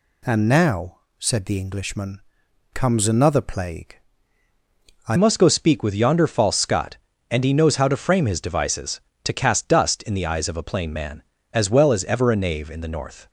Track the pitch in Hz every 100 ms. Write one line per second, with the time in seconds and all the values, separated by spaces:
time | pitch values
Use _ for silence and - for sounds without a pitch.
0 | _ _ - 110 107 143 175 92 85 _
1 | _ _ - 113 90 98 95 98 - 101
2 | 98 98 _ _ _ _ _ - 131 113
3 | 101 113 147 143 - - 90 82 - -
4 | _ _ _ _ _ _ _ _ _ _
5 | - 117 220 - 165 - 165 143 110 98
6 | 120 165 160 - 101 - - 98 - -
7 | _ _ _ 120 131 139 160 - 139 139
8 | - 190 127 87 - 80 73 - 69 -
9 | _ _ - - 131 104 - 160 101 -
10 | - 98 85 82 78 82 80 101 82 78
11 | 76 76 _ _ _ 117 98 123 151 104
12 | 92 123 123 107 92 78 76 80 80 80
13 | 67 - -